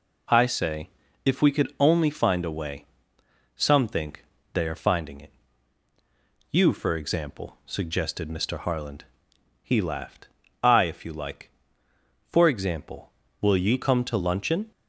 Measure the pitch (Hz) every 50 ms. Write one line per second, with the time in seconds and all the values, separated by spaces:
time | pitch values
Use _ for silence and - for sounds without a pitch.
0 | _ _ _ _ _ - 120 120 123 123 - - - 82 78 78 78 - _ _
1 | _ _ _ _ _ 135 127 - 147 147 139 - 139 - - _ 143 151 170 170
2 | 160 151 147 - - 104 92 90 85 82 78 78 78 73 71 69 - _ _ _
3 | _ _ _ _ _ _ _ _ _ _ _ - - - 147 143 127 104 - 82
4 | 78 76 - - _ _ _ _ _ _ _ 90 82 80 80 - - 107 92 85
5 | 80 76 71 67 71 - _ _ _ _ _ _ _ _ _ _ _ _ _ _
6 | _ _ _ _ _ _ _ _ _ _ - 170 196 160 101 - - 95 82 80
7 | 76 - - 85 76 71 - - 85 87 - _ _ - - - 92 82 80 90
8 | 82 76 - - 82 76 80 78 - - 82 78 - 90 85 78 73 73 71 71
9 | - _ _ _ _ _ _ _ _ _ _ _ _ _ 127 110 92 80 73 69
10 | 65 - - _ - _ _ _ _ _ _ _ - 123 120 110 92 82 78 -
11 | - 85 76 78 73 71 - _ - _ _ _ _ _ _ _ _ _ _ _
12 | _ _ _ _ _ _ - 165 170 160 127 101 95 92 82 76 - - - -
13 | - _ _ _ _ _ _ _ - 104 98 95 90 101 120 127 - - 131 123
14 | 123 - - 101 85 87 90 98 - - 160 190 220 220 _ _ _